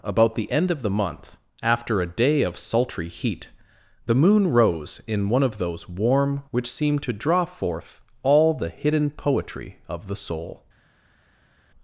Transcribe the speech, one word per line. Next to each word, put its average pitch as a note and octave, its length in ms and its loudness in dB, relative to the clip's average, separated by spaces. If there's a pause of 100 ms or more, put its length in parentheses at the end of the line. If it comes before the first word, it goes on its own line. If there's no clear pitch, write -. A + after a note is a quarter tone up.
About A2+ 320 2
the - 160 -2
end E3+ 200 0
of D3+ 100 -4
the A2+ 80 -2
month, G2 480 -4 (240)
after A#2 400 0
a F2 60 0
day C3 340 2
of F#2 160 -2
sultry A2 500 -2
heat, - 440 -6 (540)
the A#2 100 2
moon F#3+ 320 4
rose G2+ 600 2
in G2+ 220 0
one B2+ 140 2
of A2 140 -2
those F2 300 -4
warm, C3+ 640 0
which B2 180 -2
seem D3 300 0
to B2+ 120 -4
draw E3 320 0
forth - 580 -6 (200)
all D#3 320 4
the A2 160 -4
hidden D3 400 0
poetry G#2+ 680 -4 (100)
of E2+ 200 -8
the G2 80 -4
soul. - 480 -6 (1200)